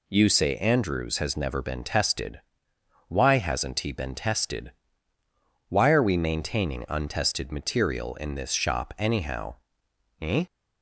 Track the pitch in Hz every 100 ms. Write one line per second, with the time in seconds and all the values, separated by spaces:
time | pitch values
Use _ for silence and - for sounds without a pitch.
0 | _ 98 104 - 76 65 107 123 107 67
1 | 58 - 73 78 69 67 65 64 62 107
2 | - - - - _ _ _ _ _ _
3 | _ 87 131 135 87 65 67 64 73 64
4 | 65 64 110 110 - 57 57 _ _ _
5 | _ _ _ _ _ _ _ 95 127 156
6 | 110 87 82 80 78 113 87 64 57 76
7 | 73 - - - 67 73 - 123 92 62
8 | 58 62 76 69 65 - - 60 - -
9 | 107 113 76 58 52 - _ _ _ _
10 | _ _ 78 120 180 _ _ _